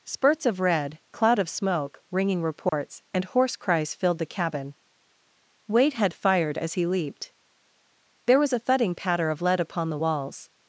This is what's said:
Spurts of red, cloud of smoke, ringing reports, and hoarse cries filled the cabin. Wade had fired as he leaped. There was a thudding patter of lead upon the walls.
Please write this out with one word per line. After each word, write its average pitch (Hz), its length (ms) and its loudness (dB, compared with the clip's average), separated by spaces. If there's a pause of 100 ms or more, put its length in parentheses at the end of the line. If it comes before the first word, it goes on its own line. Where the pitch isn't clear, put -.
Spurts - 420 0
of 202 140 0
red, 160 400 0 (120)
cloud 226 280 2
of 175 100 -2
smoke, 170 600 -4
ringing 190 300 0
reports, 156 600 -4 (120)
and 180 120 0
hoarse 247 300 2
cries 160 380 -2
filled 175 240 0
the 165 80 -2
cabin. 143 500 -6 (920)
Wade 247 260 4
had 214 200 0
fired 170 440 0
as - 160 -4
he 175 120 0
leaped. 170 480 -4 (920)
There 262 120 6
was 294 140 2
a 240 60 -2
thudding 240 360 0
patter 175 340 0
of 156 120 -4
lead 180 180 2
upon 165 300 -4
the 151 100 -4
walls. 151 520 -4 (180)